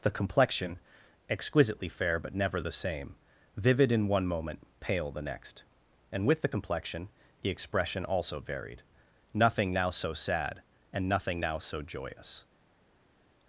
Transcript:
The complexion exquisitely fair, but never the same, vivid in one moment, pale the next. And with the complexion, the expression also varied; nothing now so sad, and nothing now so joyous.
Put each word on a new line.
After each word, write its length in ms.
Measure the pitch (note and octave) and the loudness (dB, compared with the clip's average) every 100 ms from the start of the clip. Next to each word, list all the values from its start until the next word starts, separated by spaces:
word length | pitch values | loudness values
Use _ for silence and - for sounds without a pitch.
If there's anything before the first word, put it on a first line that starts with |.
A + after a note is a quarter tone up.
The 100 | G#2+ | 0
complexion 680 | - G2 - B2+ - F2+ F2+ - - - _ - | 0 0 4 4 2 -2 -8 -16 -20 -20 _ -6
exquisitely 580 | A2 - D3+ A2+ G#2 F2+ | -2 2 6 4 2 -6
fair, 320 | - F2+ E2 | -2 0 0
but 140 | - | -2
never 260 | F#2+ G2 F2+ | -2 0 0
the 120 | E2 | -2
same, 440 | - F#2+ D2+ C#2 - _ _ _ | -2 -2 -4 -8 -14 _ _ _
vivid 360 | - A2 B2+ C3 | 0 4 6 6
in 160 | A2+ G#2 | 4 4
one 180 | G2 | 2
moment, 420 | F#2 E2+ D#2+ D#2 - _ | 2 -2 -4 -8 -14 _
pale 320 | - F#2 D2 | -2 -2 -2
the 100 | C#2+ | -6
next. 420 | D2 B1 - - - _ _ _ _ | -6 -8 -10 -14 -20 _ _ _ _
And 140 | G2 | 0
with 160 | G#2+ D#3 | 2 2
the 80 | - | 0
complexion, 640 | G#2 - E2+ - E2 G2+ _ - _ | -2 -2 -4 -4 -8 -8 _ -20 _
the 60 | G2 | -4
expression 560 | F2+ - G2 F2 F#2 | -2 0 0 0 -2
also 340 | F2+ F#2 E2+ D2+ | -2 0 0 -6
varied; 440 | C#2+ C#2 G#1 A#1+ _ _ _ _ _ | -6 -6 -8 -14 _ _ _ _ _
nothing 400 | G#2 A2+ - G2 | 4 4 4 0
now 180 | F#2 F#2 | 2 0
so 220 | - E2+ | 0 -2
sad, 500 | D#2+ - E2+ D2+ - _ _ _ | -2 0 0 -2 -8 _ _ _
and 160 | G2+ F#2 | -4 0
nothing 340 | G2 - E2+ | 0 0 -2
now 180 | E2 D#2+ | -2 -2
so 200 | - D#2 | -4 -8
joyous. 640 | D2+ C#2+ C2 - - - - _ _ _ _ _ _ _ _ _ | -6 -8 -10 -10 -8 -10 -12 _ _ _ _ _ _ _ _ _